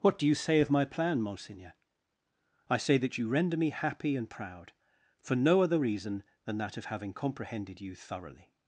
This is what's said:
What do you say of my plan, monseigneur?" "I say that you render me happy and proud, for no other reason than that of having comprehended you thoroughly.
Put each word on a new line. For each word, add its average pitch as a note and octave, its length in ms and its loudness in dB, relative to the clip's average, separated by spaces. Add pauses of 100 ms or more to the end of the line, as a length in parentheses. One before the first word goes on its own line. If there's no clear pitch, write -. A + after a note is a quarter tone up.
What G3 160 4
do D3 100 2
you D3+ 80 6
say D#3 240 2
of D3+ 100 4
my C#3+ 140 4
plan, E3 380 0
monseigneur?" F#2+ 520 -8 (960)
"I B2 80 4
say C#3 200 4
that B2+ 200 0
you A#2 100 0
render D#3+ 280 2
me D#3+ 140 2
happy D3 460 -4
and A#2 140 -4
proud, F#2 440 -12 (460)
for - 160 -2
no D#3 260 6
other E3+ 180 2
reason G#2 460 -2 (220)
than G#2+ 140 -4
that G#2 180 -4
of G#2+ 100 -10
having G#2 260 -6
comprehended G#2 680 -6
you F#2+ 140 -10
thoroughly. F2 580 -12 (140)